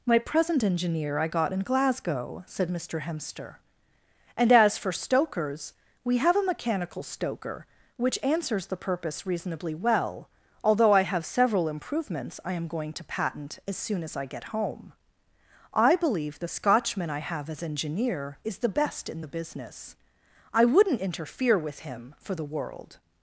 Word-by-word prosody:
"My 235 Hz, -1 st, +6 dB
present 315 Hz, +3 st, +2 dB
engineer 165 Hz, -6 st, 0 dB
I 160 Hz, -, +2 dB
got 165 Hz, +2 st, 0 dB
in 190 Hz, -, -1 dB
Glasgow," 240 Hz, -, 0 dB
said 180 Hz, -2 st, -2 dB
Mister 165 Hz, -2 st, -4 dB
Hemster; 155 Hz, 0 st, -8 dB, 0.8 s
"and 240 Hz, 0 st, +4 dB
as 220 Hz, -4 st, +9 dB
for 190 Hz, -, -2 dB
stokers 175 Hz, -, 0 dB, 0.3 s
we 245 Hz, 0 st, +2 dB
have 340 Hz, +8 st, +4 dB
a 405 Hz, -, +3 dB
mechanical 230 Hz, -, -2 dB
stoker -, -, -6 dB, 0.3 s
which 255 Hz, +1 st, +1 dB
answers 270 Hz, -, 0 dB
the 190 Hz, -1 st, -6 dB
purpose 175 Hz, -2 st, -4 dB
reasonably 170 Hz, -3 st, -4 dB
well, 230 Hz, +8 st, 0 dB, 0.4 s
although 215 Hz, 0 st, +6 dB
I 195 Hz, -1 st, +8 dB
have 180 Hz, -3 st, -1 dB
several 205 Hz, -5 st, +2 dB
improvements 155 Hz, -, -5 dB
I 185 Hz, -, -3 dB
am 170 Hz, -2 st, -4 dB
going 155 Hz, -2 st, -5 dB
to 170 Hz, -, -8 dB
patent 145 Hz, 0 st, -4 dB
as 195 Hz, -, -4 dB
soon 195 Hz, -6 st, -2 dB
as 160 Hz, -, -8 dB
I 140 Hz, -, -3 dB
get 135 Hz, -, -9 dB
home. 215 Hz, 0 st, -4 dB, 0.8 s
I 345 Hz, -, +6 dB
believe 165 Hz, -, -1 dB
the 170 Hz, -, -4 dB
Scotchman 200 Hz, -3 st, +2 dB
I 145 Hz, -, -3 dB
have 150 Hz, -1 st, -5 dB
as 160 Hz, -1 st, -8 dB
engineer 150 Hz, -, -3 dB
is 220 Hz, -3 st, -5 dB
the 235 Hz, -2 st, -1 dB
best 295 Hz, 0 st, 0 dB
in 160 Hz, -, -7 dB
the 160 Hz, -, -8 dB
business. 165 Hz, +2 st, -9 dB, 0.6 s
I 230 Hz, -, +6 dB
wouldn't 290 Hz, -, +6 dB
interfere 190 Hz, -, +1 dB
with 150 Hz, -3 st, -7 dB
him 130 Hz, -2 st, -11 dB
for 195 Hz, -, -5 dB
the 160 Hz, -3 st, -6 dB
world." 150 Hz, +1 st, -8 dB
180 Hz, 165 wpm, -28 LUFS, 155-235 Hz, 0.8 s, as